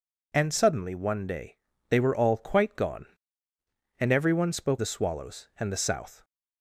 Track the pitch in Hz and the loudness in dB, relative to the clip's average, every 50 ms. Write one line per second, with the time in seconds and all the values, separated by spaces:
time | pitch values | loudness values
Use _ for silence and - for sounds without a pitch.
0 | _ _ _ _ _ _ - 147 151 156 - - 226 214 160 107 90 92 92 90 | _ _ _ _ _ _ 0 0 0 0 2 4 4 4 4 2 -4 -4 -6 -2
1 | 95 104 107 104 98 92 90 76 60 - _ _ _ _ _ _ _ _ 120 120 | -2 -2 -2 -2 -4 -6 -6 -6 -8 -12 _ _ _ _ _ _ _ _ 2 2
2 | 123 131 - - 120 113 113 - _ - - 202 208 214 _ - 101 80 65 53 | 2 2 2 4 4 2 2 0 _ 0 2 2 2 2 _ -4 -4 -4 -4 -10
3 | - _ _ _ _ _ _ _ _ _ _ _ _ _ _ _ _ _ _ _ | -16 _ _ _ _ _ _ _ _ _ _ _ _ _ _ _ _ _ _ _
4 | 127 123 131 139 151 165 165 170 175 175 165 - _ - 135 - 110 - - - | 2 2 2 4 4 2 2 2 0 -2 -2 -4 _ -2 -2 -2 -2 -6 -2 -4
5 | 104 90 80 73 67 64 - - - _ _ - 110 101 95 - - - 85 64 | -4 -4 -2 -6 -10 -12 -14 -18 -20 _ _ -6 -6 -4 -4 -2 -2 -2 -4 -4
6 | - - - - _ _ _ _ _ _ _ _ | -6 -16 -20 -20 _ _ _ _ _ _ _ _